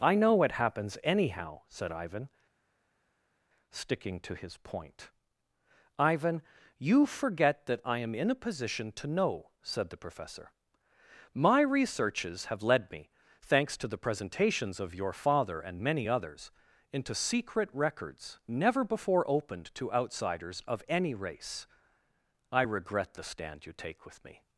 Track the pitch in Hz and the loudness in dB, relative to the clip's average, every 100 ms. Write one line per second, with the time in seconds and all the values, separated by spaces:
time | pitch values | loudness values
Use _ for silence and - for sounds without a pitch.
0 | 139 208 220 220 143 - 110 - 104 - | 4 6 6 6 4 4 0 0 -6 -2
1 | 151 190 147 90 80 76 _ - 90 82 | 0 2 0 -2 -10 -12 _ -6 -6 -4
2 | 85 104 135 _ _ _ _ _ _ _ | -6 -8 -10 _ _ _ _ _ _ _
3 | _ _ _ _ _ _ _ - - 117 | _ _ _ _ _ _ _ -14 -4 -4
4 | 101 90 - 90 90 - - 90 73 - | -2 -8 -8 -10 -10 -14 -10 -10 -10 -18
5 | - _ _ _ _ _ _ _ _ - | -20 _ _ _ _ _ _ _ _ 2
6 | 151 165 170 165 - - - _ 131 262 | 2 4 0 -2 -8 -20 -20 _ 4 6
7 | 294 - 269 180 147 143 - 120 127 120 | 4 2 -2 4 4 4 -4 -2 0 -2
8 | 117 113 196 254 240 156 117 - 110 - | -2 -2 0 0 -4 -4 -4 -4 -6 -6
9 | 147 170 175 82 - _ - - 92 - | -4 0 0 -2 -10 _ -6 -4 -4 -6
10 | 90 - 78 - 80 _ _ _ _ _ | -12 -12 -12 -14 -18 _ _ _ _ _
11 | - - - 127 170 262 285 277 262 - | -20 -20 -12 4 6 6 6 4 2 2
12 | 107 - 92 90 - 101 110 127 98 78 | 0 0 -6 -8 -8 -2 4 4 4 -14
13 | 76 _ _ _ - 139 147 - 117 101 | -16 _ _ _ 4 4 4 -4 -6 -4
14 | 123 104 98 - 208 - 104 92 95 90 | -2 -2 -4 0 0 0 -4 -4 -6 -4
15 | 98 - 143 143 110 80 85 87 120 156 | -6 0 2 4 2 -4 -6 -4 -2 0
16 | 107 123 82 71 - _ _ _ _ 139 | 0 0 -2 -12 -20 _ _ _ _ -8
17 | - 110 - 233 233 220 208 135 147 - | -6 -4 0 -2 -2 -4 -2 0 -2 -2
18 | 76 65 - - - 120 202 262 226 220 | -12 -12 -18 -16 -6 2 2 2 0 -2
19 | - 180 - 143 - 90 78 - 120 120 | 2 2 4 0 0 -10 -10 -8 0 0
20 | 123 - 101 85 85 - - 113 - 170 | 0 -2 -2 -2 -6 -10 -4 -6 0 0
21 | 175 110 95 73 - - - _ _ _ | 0 -2 -6 -8 -12 -12 -14 _ _ _
22 | _ _ _ _ _ 127 127 104 87 101 | _ _ _ _ _ 2 2 0 0 -2
23 | 92 - - - 80 73 - - 82 78 | -2 -8 -12 -8 -10 -10 -14 -10 -10 -10
24 | - - - - _ | -18 -20 -20 -20 _